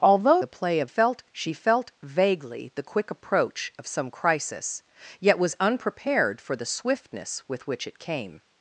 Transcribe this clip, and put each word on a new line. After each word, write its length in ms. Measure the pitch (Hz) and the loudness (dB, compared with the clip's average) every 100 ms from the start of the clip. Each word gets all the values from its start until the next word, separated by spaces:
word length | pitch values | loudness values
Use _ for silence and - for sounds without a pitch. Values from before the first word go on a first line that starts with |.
Although 400 | 190 196 226 349 | 6 6 6 4
the 120 | 294 | 2
play 260 | - 180 165 | -4 -2 0
of 120 | |
felt, 380 | 127 - 226 240 _ | 0 2 2 2 _
she 220 | - 170 | -10 -8
felt 380 | 156 226 233 - _ | -2 2 2 0 _
vaguely 680 | 143 147 196 180 131 117 123 | -4 2 2 2 -4 -12 -10
the 80 | - | -10
quick 260 | - 208 214 | -4 -4 -4
approach 640 | - - 190 117 - - - | -12 0 0 0 -4 -12 -12
of 80 | - | -8
some 240 | - 131 | -6 -6
crisis, 720 | - 170 156 - 104 - - _ _ - - | -2 0 0 -4 -10 -10 -12 _ _ -20 0
yet 200 | 196 175 | 2 4
was 180 | 180 - | 0 0
unprepared 800 | 196 247 208 - 277 262 117 107 | -2 0 -4 -6 -2 0 0 -2
for 160 | - | -8
the 100 | 127 | -6
swiftness 760 | 117 - 240 262 _ 107 82 - - | -6 -6 -2 -4 _ -12 -10 -14 -10
with 160 | 127 | -8
which 220 | - 127 107 | -6 -6 -8
it 100 | _ | _
came. 440 | - 151 98 80 _ _ | -8 -6 -6 -14 _ _